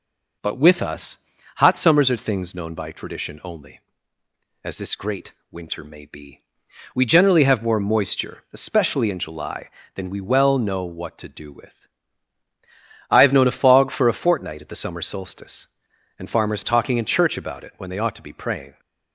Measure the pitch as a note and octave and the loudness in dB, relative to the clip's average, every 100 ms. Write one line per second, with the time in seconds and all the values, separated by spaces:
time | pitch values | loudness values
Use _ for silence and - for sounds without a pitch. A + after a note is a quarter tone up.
0 | _ _ _ _ G#2 A#2 D#3 F#3 E2+ D2 | _ _ _ _ -6 4 4 4 -2 -6
1 | - - _ _ - - D3 - E3 D3 | -10 -16 _ _ -20 4 4 6 4 4
2 | C3 A#2+ - G2+ F2+ F#2 E2 E2 D#2+ - | 4 0 -2 -2 -2 -6 -6 -8 -10 -10
3 | F2 E2 - D2+ F2+ E2+ D2 - _ _ | -10 -8 -10 -10 -10 -12 -14 -20 _ _
4 | _ _ _ _ _ _ F2 - G2 - | _ _ _ _ _ _ -8 -6 -6 -4
5 | G#2 G2 - _ _ E2+ E2 - D2+ D2+ | -4 -6 -8 _ _ -12 -10 -10 -10 -14
6 | D2 C#2+ C#2+ - _ _ _ - - B2+ | -16 -16 -18 -20 _ _ _ -20 -10 -4
7 | B2+ E3 G3 E3+ C#3 B2+ A2+ A2 G2+ A2 | 4 4 6 6 4 4 2 0 2 0
8 | G2 - - - _ - - A3 F3+ C#3 | 0 -4 -8 -12 _ -6 0 0 0 0
9 | A2 F#2 - D#2+ D2+ E2 - - - - | -2 -2 -6 -6 -8 -8 -12 -20 -14 -10
10 | F#2 G2+ F#2+ C3 C#3 C3+ G#2 F#2+ F2+ E2+ | -6 -6 0 2 4 2 0 -2 -4 -6
11 | E2+ - D#2+ - D2+ D2 - _ _ _ | -10 -10 -14 -12 -14 -14 -20 _ _ _
12 | _ _ _ _ _ _ _ _ _ - | _ _ _ _ _ _ _ _ _ -20
13 | _ A#2 C#3 C3+ B2+ - C3 B2+ C3+ - | _ 6 8 6 4 4 6 6 4 2
14 | A#2+ G#2+ C3 C3 F2+ D2+ D#2 - G2 E2+ | 0 2 0 0 -2 -10 -8 -6 -6 -4
15 | - G2 F#2+ - - - - _ _ _ | -4 -4 -8 -12 -10 -10 -10 _ _ _
16 | _ _ F#2+ A2+ G#2+ G#2 - A#2+ A2+ A#2+ | _ _ -2 0 0 -2 0 0 2 -2
17 | A2 - F3 - D#2+ C#2 D2 _ F#2 F#2 | 0 0 0 -2 -8 -12 -16 _ -8 -4
18 | G2 - D2+ - - E2 C#2 _ _ _ | -4 -6 -16 -10 -6 -6 -8 _ _ _
19 | _ | _